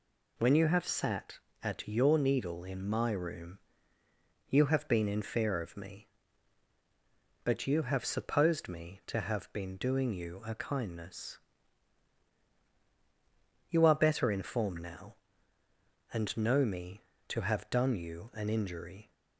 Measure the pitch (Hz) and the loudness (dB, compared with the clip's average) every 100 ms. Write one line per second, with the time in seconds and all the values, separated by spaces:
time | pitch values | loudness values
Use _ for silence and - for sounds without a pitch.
0 | _ _ _ _ 120 147 160 180 - - | _ _ _ _ 4 6 4 2 0 -2
1 | 123 98 - - _ _ 110 98 - 107 | 0 -2 -4 -20 _ _ -6 -4 -2 4
2 | 139 156 135 139 92 85 90 95 98 110 | 4 6 4 0 -2 -8 -6 -6 -2 0
3 | 117 101 87 87 85 95 _ _ _ _ | 0 0 -4 -6 -10 -14 _ _ _ _
4 | _ _ _ _ _ 139 139 147 - 113 | _ _ _ _ _ 4 4 2 2 2
5 | 104 104 - 117 110 90 82 - 98 101 | 2 -2 -2 0 0 -2 -4 -10 -12 -14
6 | - _ _ _ _ _ _ _ _ _ | -20 _ _ _ _ _ _ _ _ _
7 | _ _ _ _ - 117 - 151 123 135 | _ _ _ _ 0 0 0 0 0 -2
8 | - - - - 160 160 - 85 85 95 | -2 -6 -2 2 2 2 -6 -10 -10 -14
9 | - 113 107 107 - 107 95 95 127 135 | -6 -4 -2 -4 -4 -6 -6 -4 -2 0
10 | 131 92 87 90 113 110 - 139 104 85 | 0 -2 -6 -8 -8 -8 -4 -2 -2 -6
11 | 85 - - - _ _ _ _ _ _ | -10 -12 -14 -16 _ _ _ _ _ _
12 | _ _ _ _ _ _ _ _ _ _ | _ _ _ _ _ _ _ _ _ _
13 | _ _ _ _ _ _ _ 165 160 151 | _ _ _ _ _ _ _ 6 6 6
14 | 156 151 120 98 - 123 104 85 85 85 | 4 4 0 0 -2 -2 -2 -2 -8 -10
15 | 98 - _ _ _ _ _ _ _ _ | -14 -18 _ _ _ _ _ _ _ _
16 | _ 113 110 - 110 139 123 90 90 98 | _ -2 -2 0 2 4 2 -2 -8 -14
17 | _ _ _ 117 95 104 - 123 131 104 | _ _ _ -4 0 -2 0 0 2 0
18 | 85 82 110 110 104 110 98 87 85 95 | -4 -8 -10 -4 0 0 0 -4 -10 -14
19 | - _ _ | -18 _ _